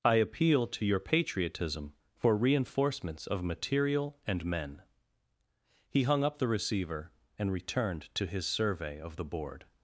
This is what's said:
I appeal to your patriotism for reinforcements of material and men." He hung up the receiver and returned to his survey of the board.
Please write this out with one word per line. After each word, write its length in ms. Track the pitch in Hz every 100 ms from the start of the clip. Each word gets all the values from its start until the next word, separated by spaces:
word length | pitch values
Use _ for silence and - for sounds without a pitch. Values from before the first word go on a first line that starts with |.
I 120 | 120
appeal 520 | 113 107 - 165 143 120
to 180 | -
your 140 | 101 98
patriotism 920 | - 165 165 95 85 - 82 76 73 _ _
for 200 | _ 120
reinforcements 920 | 107 123 143 123 - 143 - 87 80 -
of 160 | 101
material 720 | 87 82 - 139 143 143 143 -
and 200 | - 90
men." 380 | 85 85 71 71 - _ _ _ _ _ _ _ _ _ _
He 160 | 139
hung 200 | 127 143
up 140 | 143 -
the 100 | 123
receiver 640 | 107 - 104 82 78 82 _ _ -
and 140 | 101
returned 640 | 92 - 135 107 82 -
to 120 | - 92
his 200 | 95 -
survey 540 | - 107 85 76 73
of 160 | 82 80
the 80 |
board. 420 | 78 85 73 69 - _